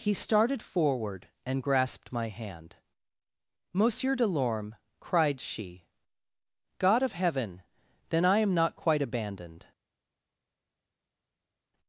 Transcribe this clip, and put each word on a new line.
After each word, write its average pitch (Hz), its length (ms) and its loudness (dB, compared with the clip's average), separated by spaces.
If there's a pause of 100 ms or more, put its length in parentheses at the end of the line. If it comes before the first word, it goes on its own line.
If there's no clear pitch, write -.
He 208 140 2
started 226 480 0
forward 123 640 -2 (180)
and 131 180 -2
grasped 131 480 0
my 117 200 -4
hand. 98 480 -12 (960)
"Monsieur 233 420 0
de 233 100 2
l'Orme!" 117 500 -2 (220)
cried 151 440 0
she: 90 420 -10 (920)
"God 208 240 4
of 254 100 -2
heaven! 135 520 -2 (440)
then 165 160 2
I 190 140 4
am 208 160 2
not 165 240 2
quite 151 240 2
abandoned." 101 640 -6 (2250)